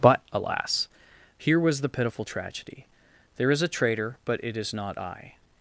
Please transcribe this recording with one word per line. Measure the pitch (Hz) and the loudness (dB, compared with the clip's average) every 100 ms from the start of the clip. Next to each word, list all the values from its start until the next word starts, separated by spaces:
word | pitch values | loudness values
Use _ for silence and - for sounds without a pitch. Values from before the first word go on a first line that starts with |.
But, | 123 131 _ | 8 6 _
alas! | 104 - - - - - _ - - - _ | -4 -4 -4 -4 -4 -6 _ -20 -20 -20 _
here | - 165 | 2 4
was | 165 139 | 4 2
the | 135 | -2
pitiful | - 120 - | 0 -2 -2
tragedy. | 107 101 92 - - - - _ _ _ _ - | -6 -6 -8 -12 -14 -18 -20 _ _ _ _ 0
There | 127 | 2
is | 147 | 4
a | 165 | 2
traitor, | - 120 110 110 127 | 2 0 2 -4 -6
but | - 117 | -4 -4
it | 117 110 | -4 -6
is | 104 | -4
not | 107 101 95 | -4 -4 -6
I | 92 - 143 - _ _ | -8 -10 -18 -20 _ _